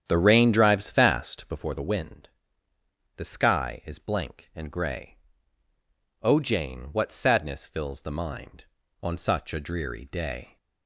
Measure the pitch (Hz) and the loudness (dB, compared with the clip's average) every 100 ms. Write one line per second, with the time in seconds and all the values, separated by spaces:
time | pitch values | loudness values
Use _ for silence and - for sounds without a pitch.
0 | - 85 98 113 120 110 107 104 - - | 0 4 6 8 6 6 6 4 2 4
1 | 120 60 - - - 78 80 73 76 101 | 4 4 -4 -10 -10 -8 -6 -6 -2 -4
2 | - - - _ _ _ _ _ _ _ | -4 -16 -20 _ _ _ _ _ _ _
3 | _ - - - 123 87 62 57 - 76 | _ -10 -8 2 2 2 -2 -8 -12 -10
4 | - 104 71 - _ - 76 87 80 62 | -4 -2 -4 -12 _ -12 -8 -4 -4 -4
5 | - _ _ _ _ _ _ _ _ _ | -10 _ _ _ _ _ _ _ _ _
6 | _ _ 110 151 131 101 67 62 65 98 | _ _ 2 2 2 -2 -4 -10 -6 -4
7 | 104 - 135 113 76 67 - 80 71 69 | -4 0 2 2 0 -10 -8 -8 -6 -8
8 | 78 73 82 65 - - _ _ _ _ | -8 -6 -6 -8 -14 -20 _ _ _ _
9 | 85 85 - 87 - 80 73 85 69 57 | -6 -2 0 -2 -4 -8 -6 -6 -6 -8
10 | 65 87 78 62 - _ _ _ | -8 -6 -6 -8 -12 _ _ _